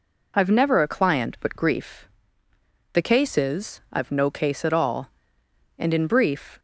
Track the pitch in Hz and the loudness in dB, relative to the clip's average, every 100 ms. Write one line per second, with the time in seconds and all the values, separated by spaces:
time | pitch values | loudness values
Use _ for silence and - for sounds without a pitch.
0 | _ _ _ 208 185 214 277 214 151 - | _ _ _ 0 2 4 4 2 0 0
1 | 185 147 117 - - - - 117 - - | 2 2 -2 -6 -8 -2 -2 -2 -8 -20
2 | - _ _ _ _ _ _ _ _ 175 | -20 _ _ _ _ _ _ _ _ -4
3 | - 240 285 - 135 160 208 - _ - | 2 2 2 0 -2 -4 -10 -18 _ -6
4 | 127 143 143 - 147 139 160 160 135 123 | -2 0 0 0 -4 -2 -2 0 0 -4
5 | 135 _ _ _ _ _ _ - 165 160 | -10 _ _ _ _ _ _ -6 -2 0
6 | 160 247 190 139 - - | 2 2 0 -2 -12 -20